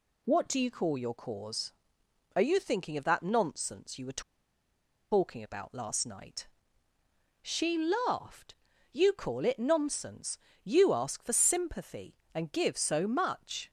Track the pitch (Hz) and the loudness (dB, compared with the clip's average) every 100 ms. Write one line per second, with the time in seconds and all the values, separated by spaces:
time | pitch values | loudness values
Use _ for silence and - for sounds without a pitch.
0 | _ _ - 330 - 269 247 - 175 139 | _ _ 2 2 2 0 0 0 -2 0
1 | 120 120 - 104 104 113 - _ _ _ | -4 -6 -8 -8 -6 -6 -8 _ _ _
2 | _ _ _ - 247 381 - 220 165 151 | _ _ _ 0 2 2 2 -2 -2 -4
3 | 160 170 170 233 170 - - 101 - - | 2 2 4 2 2 -2 -8 -8 -14 -10
4 | 127 - - _ _ _ _ _ _ _ | -8 -10 -12 _ _ _ _ _ _ _
5 | _ 208 175 - 107 208 - - 107 - | _ 2 2 -6 -10 -10 -10 -8 -4 -4
6 | 120 98 147 - - _ _ _ _ _ | -4 -8 -12 -14 -16 _ _ _ _ _
7 | _ _ _ _ - - 330 339 320 427 | _ _ _ _ -8 -2 0 2 2 2
8 | 508 151 - - - - _ _ _ 247 | 2 0 -4 -20 -20 -20 _ _ _ 2
9 | 392 381 151 120 185 254 247 320 294 - | 4 4 -4 0 0 0 2 2 2 -4
10 | 208 - - - _ _ - 302 381 120 | -8 -10 -12 -12 _ _ 2 6 6 4
11 | 135 - - 240 - 349 349 - - - | 0 -6 -2 2 4 2 -2 -6 -10 -14
12 | 180 _ _ 165 165 - 294 - - 151 | -14 _ _ -6 -4 0 0 0 0 0
13 | 202 269 339 - - - - | 0 0 0 -4 -8 -10 -8